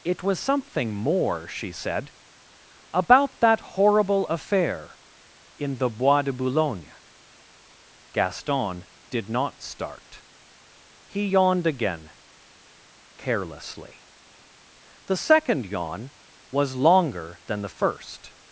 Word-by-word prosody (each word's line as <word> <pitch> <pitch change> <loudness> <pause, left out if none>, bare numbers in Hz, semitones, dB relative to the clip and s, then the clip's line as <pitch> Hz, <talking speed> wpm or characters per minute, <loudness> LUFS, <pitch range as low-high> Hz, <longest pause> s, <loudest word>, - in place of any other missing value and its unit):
It 180 +1 -3
was 195 -2 0
something 270 - -1
more," 100 - -1
she - - -7
said," - - -5 0.8
about 250 - +5
that 225 -3 +3
horrible 200 -1 +4
affair 165 - -2 0.6
in 140 -2 -3
the 125 -1 -1
Bois 140 +6 +3
de 135 -1 -2
Boulogne," 130 - -1 1.2
Gaston 95 -3 -2 0.2
did 115 -4 -4
not 130 +5 -2
start. - - -11 0.8
He 205 0 -3
yawned 185 -3 +3
again, 90 - -2 1.1
carelessly. - - -6 1.0
The 190 -1 0
second 310 - +4
yawn 100 - -7 0.4
was 140 -1 0
longer 130 - +3
than 105 -2 -4
the 100 - -6
first. - - -4
140 Hz, 100 wpm, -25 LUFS, -, 1.2 s, about